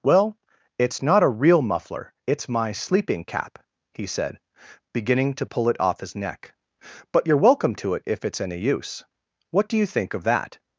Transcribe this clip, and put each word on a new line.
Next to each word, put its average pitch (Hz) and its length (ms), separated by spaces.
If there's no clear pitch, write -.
"Well, 190 320
it's 123 240
not 175 180
a 165 80
real 147 320
muffler; - 520
it's - 240
my 113 220
sleeping 110 520
cap," - 360
he 101 140
said, 71 320
beginning 127 420
to 127 100
pull 117 240
it 117 100
off 92 200
his - 160
neck; - 400
"but - 160
you're 156 100
welcome 180 380
to 95 180
it 85 140
if - 180
it's - 160
any 92 160
use!" 104 460
What 196 180
do 226 80
you 214 100
think - 280
of 90 100
that? 110 340